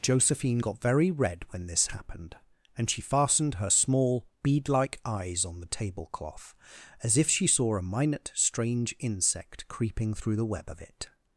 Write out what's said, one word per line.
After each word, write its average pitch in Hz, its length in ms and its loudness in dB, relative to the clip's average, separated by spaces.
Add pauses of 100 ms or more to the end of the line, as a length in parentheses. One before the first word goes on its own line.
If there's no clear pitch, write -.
Josephine 127 580 2
got 110 240 -2
very 147 300 4
red 107 400 -2
when 90 160 -8
this 85 220 0
happened, - 480 -10 (400)
and 113 120 -2
she - 120 -4
fastened 143 540 2
her 98 160 -2
small, 131 580 4 (160)
bead 143 260 2
like 135 340 0
eyes 90 400 -4
on 87 160 -6
the 87 60 -10
tablecloth - 880 -8 (480)
as 113 140 4
if 156 120 4
she - 180 2
saw 113 280 2
a 95 60 -2
minute 123 520 -2
strange 120 680 0
insect - 680 -4
creeping 110 460 -2
through 107 220 -2
the 113 100 0
web 107 240 -6
of 71 100 -12
it. - 300 -16 (260)